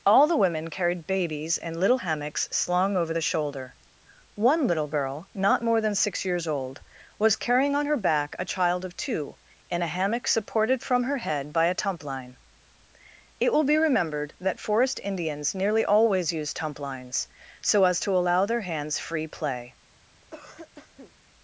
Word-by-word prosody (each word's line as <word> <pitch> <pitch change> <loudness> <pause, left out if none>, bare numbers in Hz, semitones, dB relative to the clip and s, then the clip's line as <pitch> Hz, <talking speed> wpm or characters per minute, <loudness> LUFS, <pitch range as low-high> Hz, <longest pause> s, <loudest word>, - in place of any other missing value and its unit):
All 240 +8 +8
the 330 +1 +1
women 165 - +1
carried 175 0 -1
babies 165 -4 -1
in 165 0 -6
little 240 +8 +4
hammocks 155 - -2
slung 185 +3 +1
over 165 -3 0
the 165 0 -1
shoulder. 145 -5 -2 0.6
One 260 +7 +3
little 155 -3 0
girl, 145 +3 -3
not 200 +4 +2
more 230 -1 +2
than 215 -1 0
six 195 -1 0
years 175 -2 -1
old, 135 -3 -4 0.4
was 220 0 +4
carrying 260 +4 +2
on 290 0 +1
her 300 +1 +1
back 150 - 0
a - - -2
child 180 0 0
of 180 -1 -7
two, 190 - -4 0.3
in 175 0 -1
a 170 - 0
hammock 200 +8 -1
supported 225 +3 +1
from 245 -1 +1
her 280 +3 -1
head 150 - -3
by 165 0 +4
a 180 - 0
tump 190 -6 -3
line. 130 -2 -7 1.0
It - - +2
will 305 - +4
be 300 +2 +4
remembered 170 - +1
that 190 0 -2
forest 235 +5 +1
Indians 160 -6 -2
nearly 210 +4 +1
always 205 -5 +4
use 155 -3 -3
tump 155 -2 -5
lines 130 -3 -4 0.3
so 200 -3 +5
as 180 -1 +2
to 190 -2 +1
allow 180 +1 +3
their 230 -2 -2
hands 150 -2 -2
free 160 -1 -4
play. 125 -6 -6
180 Hz, 170 wpm, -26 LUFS, 155-215 Hz, 1.0 s, All